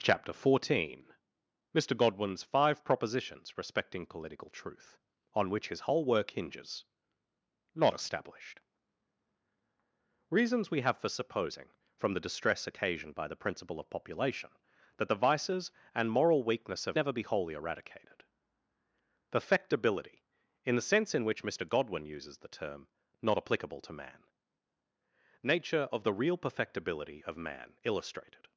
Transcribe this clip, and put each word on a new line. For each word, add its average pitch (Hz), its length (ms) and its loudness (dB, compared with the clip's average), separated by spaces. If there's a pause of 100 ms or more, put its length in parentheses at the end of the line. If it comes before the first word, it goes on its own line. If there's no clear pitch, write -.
CHAPTER - 300 2
fourteen 90 800 2 (640)
Mister 156 180 2
Godwin's 104 480 4
five 143 420 2
propositions - 720 -2
respecting 92 520 -4
political 78 420 -12
truth, - 480 -16 (380)
on 98 160 2
which 107 160 -2
his 85 140 -8
whole 156 220 0
work 117 280 4
hinges, - 540 -8 (920)
not 156 180 6
established - 680 -8 (1700)
Reasons 226 400 2
we 151 100 2
have 123 160 2
for 104 120 -2
supposing, 76 600 -4 (260)
from 101 180 0
the 90 60 0
distress - 460 -2
occasioned 78 480 -4
by 78 140 -6
the 78 80 -8
principle 87 440 -6
of - 120 -12
population, 87 580 -6 (480)
that 107 140 0
the 104 100 2
vices 151 500 2 (240)
and 113 160 0
moral 139 340 6
weakness 110 440 -2
of 90 100 0
never 143 180 0
be 117 80 -2
wholly 92 320 -2
eradicated - 720 -10 (1040)
Perfectibility, 113 960 0 (420)
in 123 100 2
the 117 140 -2
sense 214 240 2
in 131 100 0
which 110 220 0
Mister 98 200 -4
Godwin 90 420 -2
uses 71 320 -12
the 73 100 -18
term, 73 380 -10 (340)
not 107 160 4
applicable 76 440 -2
to - 120 -14
man 69 300 -14 (1200)
Nature 147 500 2
of 113 100 -2
the 107 120 2
real 160 240 0
perfectibility 82 840 -4
of 78 120 -8
man 69 380 -10 (100)
illustrated. - 720 -6